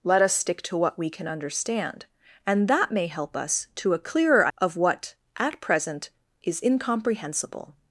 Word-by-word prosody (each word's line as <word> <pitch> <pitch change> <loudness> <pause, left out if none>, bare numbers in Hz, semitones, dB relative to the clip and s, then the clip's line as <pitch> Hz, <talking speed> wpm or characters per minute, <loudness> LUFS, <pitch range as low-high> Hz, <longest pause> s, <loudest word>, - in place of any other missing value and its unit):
"Let 185 +1 +6
us 195 0 +5
stick 175 -2 0
to 180 - -4
what 170 -1 +1
we 160 -2 -3
can 165 0 -10
understand, 160 +9 -4 0.4
and 200 +1 +3
that 275 -2 +4
may 195 -5 0
help 150 -3 -7
us 150 - 0
to 190 - +1
a 165 - 0
clearer 320 - +5
of 185 -2 0
what, 175 0 0 0.2
at 285 +7 -2
present, 155 -1 -1 0.3
is 170 -1 -3
incomprehensible. 230 - -1
180 Hz, 165 wpm, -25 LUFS, 160-225 Hz, 0.4 s, Let